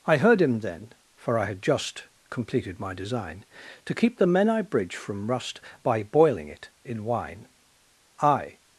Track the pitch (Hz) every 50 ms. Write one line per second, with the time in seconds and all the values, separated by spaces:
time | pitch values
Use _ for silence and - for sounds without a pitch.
0 | _ - 160 139 160 226 240 185 175 135 120 110 104 98 85 80 110 113 - _
1 | _ _ _ _ - - 117 113 101 101 101 95 - - 139 - - - - -
2 | - _ _ _ _ _ - 131 113 - - 123 98 101 87 - 98 95 95 95
3 | 95 104 127 117 98 80 76 98 107 _ _ - - - - - _ - 160 -
4 | - 233 - - 202 175 175 185 208 220 226 226 202 - - 120 95 87 - -
5 | - - 104 101 101 110 127 123 - - - - - - - _ _ 135 117 113
6 | 104 - - 147 160 156 117 85 73 73 73 - - - _ _ _ - 117 110
7 | 104 113 120 107 85 76 85 - - _ _ _ _ _ _ _ _ _ _ _
8 | _ _ _ - - 147 143 110 73 73 - _ _ _ _